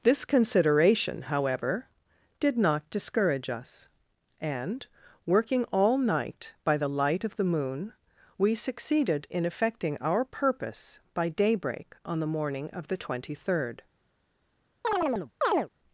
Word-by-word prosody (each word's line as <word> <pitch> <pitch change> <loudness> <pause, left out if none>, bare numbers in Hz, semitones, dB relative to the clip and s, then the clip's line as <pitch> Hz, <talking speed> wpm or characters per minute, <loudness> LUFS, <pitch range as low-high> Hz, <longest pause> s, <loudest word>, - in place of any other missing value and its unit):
This 245 +5 +5
consideration, 205 - +5
however, 140 - -1 0.5
did 285 -4 +2
not 155 -8 +2
discourage 175 - 0
us; 120 0 -9 0.5
and, 155 - -4 0.4
working 225 +7 +3
all 210 +7 +3
night 450 - -1
by 150 - +4
the 145 -1 -1
light 145 +6 +1
of 220 - -4
the 200 - 0
moon, 165 - -2 0.4
we 205 +3 +3
succeeded 245 - 0
in 175 -1 -2
effecting 175 -4 -1
our 170 - +1
purpose 260 0 -3 0.2
by 170 -1 0
daybreak 205 +4 0
on 170 -1 -3
the 155 - -1
morning 150 -2 -3
of 175 -4 -10
the 190 - -1
twenty 125 -2 -6
third. 150 -6 -2
175 Hz, 120 wpm, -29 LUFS, 150-225 Hz, 0.5 s, This